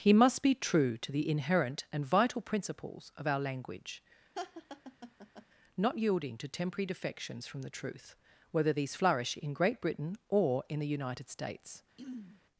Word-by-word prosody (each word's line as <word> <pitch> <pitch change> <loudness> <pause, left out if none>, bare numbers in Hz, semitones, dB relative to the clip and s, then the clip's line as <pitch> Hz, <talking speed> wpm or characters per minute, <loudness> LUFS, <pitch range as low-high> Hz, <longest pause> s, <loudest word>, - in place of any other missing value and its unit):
He 205 -1 +9
must 245 +4 +8
be 275 -1 +6
true 140 - +3
to 125 - -7
the 150 +3 0
inherent 150 -1 +1
and 150 -1 -3
vital 225 - +4
principles 200 -9 -6
of 145 - -6
our 140 -1 +2
language, 130 -2 -7 1.8
not 230 +7 +2
yielding 180 - 0
to 145 - -8
temporary 180 +6 -3
defections 155 -9 -7
from 140 - -9
the - - -9
truth, - - -10 0.4
whether 155 -1 +4
these 145 -2 -3
flourish 165 -10 +2
in 145 -2 -6
Great 180 - +2
Britain 165 +3 -3
or 145 -11 +3
in 150 - -4
the 150 0 -2
United 130 -3 -5
States. - - -9
155 Hz, 150 wpm, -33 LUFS, 140-190 Hz, 1.8 s, He